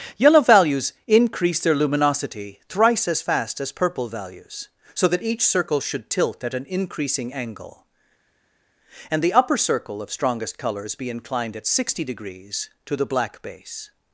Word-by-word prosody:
Yellow 295 +6 +8
values 185 - +5
increase 215 -7 +3
their 165 -3 +2
luminosity 145 -8 -1
thrice 220 +1 +3
as 170 -2 0
fast 115 - -2
as 135 -1 -4
purple 175 -9 -2
values, 95 -5 -11 0.3
so 180 - +3
that 180 +1 -1
each 230 +1 0
circle 175 -9 +2
should - - -6
tilt - - -1
at 120 +1 -4
an 130 +1 -5
increasing 150 -9 -3
angle, 120 -6 -10 1.3
and 155 0 -1
the 175 +2 +2
upper 250 +3 +4
circle 105 - -1
of 105 - -11
strongest 120 -5 -3
colors 105 0 -5
be 125 -2 -7
inclined 115 -1 -6
at 110 - -8
sixty 245 -9 +1
degrees 100 -6 -8 0.2
to 145 - -3
the 140 - -2
black 125 - -3
base. 465 -3 -12
145 Hz, 155 wpm, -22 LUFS, 120-195 Hz, 1.3 s, Yellow